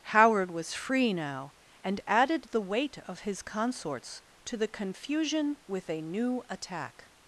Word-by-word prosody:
Howard 215 -4 +7
was 165 -1 -5
free 260 -5 +3
now, 140 -4 -5 0.3
and 195 +4 -2
added 260 +6 +5
the 230 - +2
weight 220 +8 -1
of 185 -2 -10
his 205 -3 -5
consorts 240 - -4 0.2
to 240 - -5
the 220 -1 0
confusion 290 - -1
with 190 -2 -5
a 160 -1 -3
new 235 +10 -2
attack. - - -8
215 Hz, 150 wpm, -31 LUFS, 185-250 Hz, 0.3 s, Howard